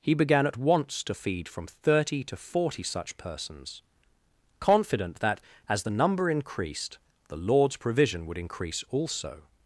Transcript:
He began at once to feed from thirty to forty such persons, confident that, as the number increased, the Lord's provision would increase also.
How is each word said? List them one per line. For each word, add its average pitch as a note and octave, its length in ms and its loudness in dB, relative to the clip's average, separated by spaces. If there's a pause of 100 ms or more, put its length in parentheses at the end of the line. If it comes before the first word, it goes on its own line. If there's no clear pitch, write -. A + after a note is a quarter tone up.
He D#3 140 2
began D3 320 4
at C#3+ 100 -2
once C#3+ 480 2
to G2+ 100 -4
feed F2+ 320 -4
from E2+ 200 -10
thirty D3+ 580 0
to - 140 -10
forty E3+ 440 -4
such - 360 -8
persons, D2+ 640 -12 (760)
confident A#2+ 640 4
that, G#2+ 220 0 (260)
as G#2 160 2
the A2 80 -4
number F3 400 2
increased, C#3 720 -4 (300)
the D2+ 80 -8
Lord's C3 400 4
provision A2+ 500 2
would E2+ 100 -6
increase F2 540 -6
also. D2+ 560 -6 (180)